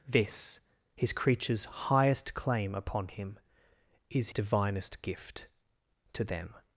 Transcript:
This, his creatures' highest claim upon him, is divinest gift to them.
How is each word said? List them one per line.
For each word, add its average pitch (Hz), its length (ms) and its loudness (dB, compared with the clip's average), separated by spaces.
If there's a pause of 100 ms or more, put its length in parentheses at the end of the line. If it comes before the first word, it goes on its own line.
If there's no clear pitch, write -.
This, - 520 0 (360)
his - 180 0
creatures' - 520 2
highest - 680 2
claim 104 420 0
upon 98 340 -2
him, 101 300 -10 (680)
is 123 220 0
divinest 101 720 0
gift - 480 -8 (640)
to - 120 -2
them. 87 300 -6 (220)